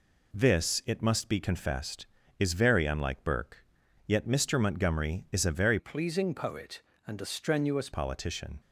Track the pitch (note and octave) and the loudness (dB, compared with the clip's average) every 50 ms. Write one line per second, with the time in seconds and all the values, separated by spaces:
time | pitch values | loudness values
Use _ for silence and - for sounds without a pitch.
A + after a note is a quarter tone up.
0 | _ _ _ _ _ _ - G2+ B2 C3 F#2+ E2 D#2+ - - - _ - A2+ - | _ _ _ _ _ _ -2 4 6 6 6 6 2 0 -2 -2 _ -4 -4 0
1 | A2 A2+ A2+ - - - A2 F#2+ - - F2+ - - F2 C2+ C2+ - - - - | 2 2 2 0 0 -2 -2 -2 0 -2 -2 0 0 -2 -2 -2 -4 -8 -10 -12
2 | - _ _ _ _ _ _ _ G2+ F2 E2+ F2 A2+ B2 A#2+ F#2 D#2 D2 D2+ D2+ | -14 _ _ _ _ _ _ _ 0 0 2 4 4 4 6 4 2 2 0 0
3 | C#2+ C2+ C2+ - _ E2 C#2+ A#1 A1+ _ - - _ _ _ _ _ _ _ _ | -2 -2 -4 -4 _ -2 -2 -2 -4 _ -16 -20 _ _ _ _ _ _ _ _
4 | _ - G2+ G#2+ - A2+ B2 C#3 - - - C#3 G#2+ G2+ D2+ D#2+ F#2+ F2 D#2+ D#2 | _ 0 0 0 2 0 0 0 0 0 2 2 2 2 2 0 0 2 2 0
5 | D#2 D2+ D#2+ G2 - _ - F#2 D#2+ F2 D2 D#2+ F#2+ A2+ A#2 F#2 _ - - D3 | 0 -2 -4 -6 -6 _ -2 0 0 0 0 2 2 2 2 2 _ -6 -6 -4
6 | E3 F3 D#3 F#3+ F#3+ F#3 C3+ - - G2 D2+ D2+ - - - - _ _ _ _ | -4 -2 0 0 0 0 -2 -4 -6 -8 -8 -8 -12 -14 -16 -20 _ _ _ _
7 | _ - G#2+ G2 G2 - - - - - D#3 D3 D3 C#3+ C#3 C#3 C3 - - - | _ -10 -8 -8 -8 -8 -8 -6 -2 0 0 2 2 0 0 -2 -4 -4 -4 -4
8 | C#2 C2+ C2+ - - E2+ - - - D2 D2 - _ _ | -4 -4 -4 -4 -6 -6 -6 -6 -8 -10 -12 -14 _ _